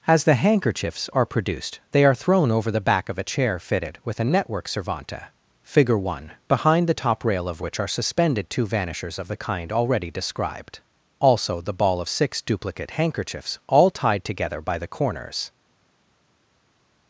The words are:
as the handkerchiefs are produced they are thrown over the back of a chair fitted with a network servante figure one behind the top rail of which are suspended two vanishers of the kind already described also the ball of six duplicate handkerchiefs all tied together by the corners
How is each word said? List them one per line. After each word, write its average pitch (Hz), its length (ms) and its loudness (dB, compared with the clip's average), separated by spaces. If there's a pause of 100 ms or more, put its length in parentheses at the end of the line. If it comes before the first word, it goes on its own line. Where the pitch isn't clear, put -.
as 165 160 6
the 156 100 6
handkerchiefs 131 800 0
are 127 140 4
produced - 560 -4 (100)
they 143 140 6
are 135 80 8
thrown 170 380 2
over 110 200 0
the 107 80 0
back 98 300 0
of 90 80 -6
a 87 60 -6
chair 110 360 -2
fitted 82 460 -4
with 117 140 -6
a 113 40 0
network 120 460 -2
servante 90 480 -6 (440)
figure 123 360 4
one 80 340 -4 (160)
behind 160 400 4
the 160 60 2
top 120 320 0
rail 90 240 0
of 80 100 -8
which 90 220 -4
are 98 60 -2
suspended 143 640 0
two 120 160 0
vanishers 90 540 -4
of 90 80 -8
the 101 80 -4
kind 87 380 -6
already 117 360 0
described - 680 -6 (400)
also 110 400 2
the 92 140 -6
ball 92 260 2
of 87 100 -6
six - 360 -4
duplicate 95 480 -4
handkerchiefs - 760 -4
all 156 240 6
tied 107 340 0
together 85 380 -4
by 85 160 -4
the 85 100 -6
corners - 640 -6 (1600)